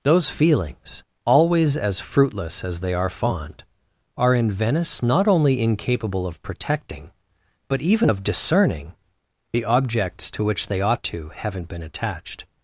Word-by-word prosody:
Those 160 +4 +4
feelings, 150 - 0 0.2
always 160 -1 +4
as 105 -9 -1
fruitless 100 - 0
as 90 -2 -4
they 90 0 -3
are 90 +1 -1
fond, 90 -7 -5 0.5
are 125 +1 +3
in 115 -3 +2
Venice 115 - +1
not 170 - +2
only 145 - +3
incapable 110 -4 -1
of 85 -3 -9
protecting, - - -5 0.6
but 135 0 -2
even 220 +8 +3
of 95 -2 +1
discerning, 75 -5 +3 0.6
the 120 0 0
objects 115 -5 0
to - - -4
which 105 -1 0
they 100 -2 -3
ought 115 +4 0
to 80 -3 -4
haven't 95 -5 -7
been 85 -1 -9
attached. 80 - -5
110 Hz, 145 wpm, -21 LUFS, 95-140 Hz, 0.6 s, Those